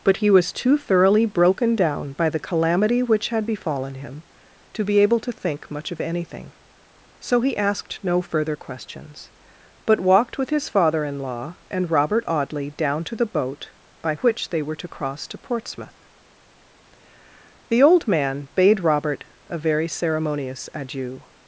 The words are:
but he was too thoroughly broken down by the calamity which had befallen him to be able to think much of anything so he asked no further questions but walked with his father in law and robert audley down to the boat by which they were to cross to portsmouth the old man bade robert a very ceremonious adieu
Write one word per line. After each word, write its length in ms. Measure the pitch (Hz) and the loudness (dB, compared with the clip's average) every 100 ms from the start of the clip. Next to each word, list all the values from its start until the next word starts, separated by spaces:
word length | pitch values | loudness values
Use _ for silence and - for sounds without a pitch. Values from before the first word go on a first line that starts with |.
but 140 | - 190 | 0 2
he 120 | 208 | 4
was 240 | 190 175 | 4 4
too 240 | - 247 285 | -2 0 0
thoroughly 480 | - 185 190 214 | 2 4 6 4
broken 500 | 226 170 175 190 233 | 2 4 2 4 0
down 380 | 226 165 151 147 | 2 0 0 -6
by 160 | 139 160 | -2 -2
the 100 | 151 | -2
calamity 640 | - 165 160 175 214 240 | -2 0 2 2 2 0
which 260 | 240 214 - | 2 0 0
had 160 | 226 | -4
befallen 520 | 214 214 170 139 135 | -2 -4 -4 -4 -6
him 280 | 131 139 143 - _ _ _ _ | -8 -12 -12 -16 _ _ _ _
to 120 | - | -6
be 140 | 196 202 | 2 4
able 200 | 202 233 | 4 2
to 120 | 247 | -2
think 380 | - 180 147 - | -6 -4 -6 -8
much 220 | 147 - | -8 -8
of 80 | 170 | -6
anything 540 | 127 131 - - 135 - _ _ _ _ _ _ | -4 -4 -6 -12 -14 -20 _ _ _ _ _ _
so 220 | - 240 | -2 0
he 160 | 262 - | 0 0
asked 420 | 202 202 - - | -2 -2 -8 -6
no 180 | 185 175 | 0 0
further 340 | 175 156 151 | 0 -2 -2
questions 760 | 151 - 127 - 135 147 147 - _ - - - _ | -6 -8 -12 -12 -16 -16 -18 -20 _ -20 -20 -20 _
but 140 | - 214 | 0 2
walked 380 | 185 190 240 - | 6 4 4 -4
with 140 | 262 | -2
his 180 | 302 - | -2 0
father 340 | 202 165 156 | 2 2 2
in 160 | 147 143 | -4 -4
law 360 | 135 120 139 175 _ | -6 -6 -8 -12 _
and 220 | 185 175 | -4 0
robert 320 | 160 151 220 - | 2 2 0 0
audley 420 | 160 139 147 143 | -2 -2 -4 -8
down 320 | 147 147 151 | -2 -2 -2
to 100 | 170 | -4
the 100 | 214 | -4
boat 460 | 226 156 131 143 - _ _ _ | -2 0 -4 -6 -16 _ _ _
by 140 | - 151 | -6 0
which 340 | 240 226 - | 0 0 -4
they 100 | 165 | -4
were 140 | 147 | -4
to 120 | 156 170 | -6 -10
cross 400 | - 135 139 - | -8 -8 -6 -12
to 100 | - | -14
portsmouth 720 | - 233 - - 123 _ _ _ _ _ _ _ _ _ _ _ - - - - - _ _ | -6 -6 -6 -14 -14 _ _ _ _ _ _ _ _ _ _ _ -20 -20 -20 -20 -20 _ _
the 160 | 233 | 4
old 240 | 285 349 - | 6 6 4
man 400 | 165 139 135 143 | 0 0 -4 -4
bade 240 | - 185 208 | 4 4 6
robert 460 | 170 147 151 139 - _ - | 2 2 0 -6 -10 _ -10
a 100 | 170 | -4
very 300 | 160 151 165 | 0 0 -2
ceremonious 840 | - 165 156 156 147 131 131 - | -4 -2 0 -2 -2 -6 -8 -12
adieu 520 | 156 131 135 127 131 - _ | -10 -8 -6 -6 -8 -16 _